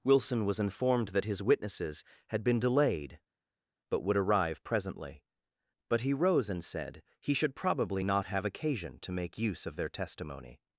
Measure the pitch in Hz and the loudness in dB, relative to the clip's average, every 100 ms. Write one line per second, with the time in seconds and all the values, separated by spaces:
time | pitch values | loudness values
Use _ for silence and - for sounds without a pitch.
0 | 131 135 - 120 101 98 101 - 127 123 | 6 4 4 0 2 2 0 0 2 2
1 | 101 95 101 98 104 143 104 - 82 76 | 2 0 0 -2 2 2 0 -4 -4 -6
2 | - - _ 110 110 120 123 127 143 82 | -10 -20 _ -2 0 2 2 2 2 0
3 | 69 - _ _ _ _ _ _ _ 87 | -6 -14 _ _ _ _ _ _ _ -2
4 | 90 101 95 104 82 80 - 113 95 85 | 2 2 4 2 2 -4 -2 -2 -2 -8
5 | 73 71 _ _ _ _ _ _ _ 117 | -12 -12 _ _ _ _ _ _ _ 0
6 | 131 139 180 165 104 90 - 85 69 67 | 0 2 4 4 2 -2 -2 -4 -6 -10
7 | _ _ - 139 151 - 185 160 101 95 | _ _ -2 0 0 0 -2 0 0 0
8 | 92 101 92 95 98 - 156 117 82 62 | 2 2 2 -2 -2 -2 -2 -2 -6 -10
9 | - 90 87 - 113 87 82 78 78 - | -6 -4 -4 -2 -2 -2 -6 -4 -6 -4
10 | 90 - 80 67 62 62 _ | -6 -6 -8 -8 -12 -18 _